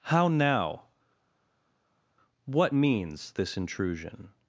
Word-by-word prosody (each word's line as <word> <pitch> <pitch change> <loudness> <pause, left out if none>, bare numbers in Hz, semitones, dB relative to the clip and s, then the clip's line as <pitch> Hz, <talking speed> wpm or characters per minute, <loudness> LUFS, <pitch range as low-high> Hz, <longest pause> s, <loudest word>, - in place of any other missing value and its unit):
How 170 +2 +4
now! 145 -5 +1 1.6
what 150 +3 +2
means 115 - 0
this - - -4
intrusion?" 90 -3 -6
135 Hz, 80 wpm, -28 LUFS, 90-150 Hz, 1.6 s, How